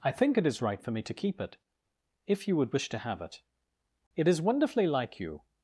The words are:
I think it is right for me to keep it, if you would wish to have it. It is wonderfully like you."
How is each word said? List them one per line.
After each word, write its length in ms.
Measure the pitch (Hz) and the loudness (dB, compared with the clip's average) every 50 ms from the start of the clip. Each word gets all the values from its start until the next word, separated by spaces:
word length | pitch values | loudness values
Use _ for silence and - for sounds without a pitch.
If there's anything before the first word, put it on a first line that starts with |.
| - | -2
I 80 | 139 | -2
think 280 | - - 254 285 269 233 | 2 4 2 4 4 4
it 80 | 170 | 2
is 160 | 151 117 - | 2 0 2
right 200 | 123 110 104 - | 0 -2 -2 -2
for 100 | - - | -4 -4
me 100 | 110 110 | -4 -4
to 120 | 107 - - | -4 -6 -6
keep 260 | - - 202 - - | -4 -2 -4 -2 -4
it, 180 | 98 87 - _ _ _ _ _ _ _ _ _ _ _ _ _ _ | -8 -10 -10 _ _ _ _ _ _ _ _ _ _ _ _ _ _
if 220 | - 202 202 - 202 | -2 -2 -2 0 0
you 80 | 185 | 2
would 160 | 151 135 110 | 2 2 2
wish 160 | - 135 - - | 0 -2 -2 -2
to 80 | - 107 | -6 -6
have 200 | - 120 101 87 | -4 -6 -6 -6
it. 220 | 85 82 - - _ _ _ _ _ _ _ _ _ _ _ _ _ _ _ | -8 -12 -12 -20 _ _ _ _ _ _ _ _ _ _ _ _ _ _ _
It 120 | - 156 170 | 2 2 4
is 120 | 180 156 | 4 4
wonderfully 460 | 165 208 247 285 302 - - 240 196 | 2 0 2 2 0 0 2 2 2
like 340 | 165 143 131 120 - - - | 2 2 0 -2 -4 -6 -8
you." 220 | 92 80 76 73 _ _ _ _ | -8 -8 -8 -10 _ _ _ _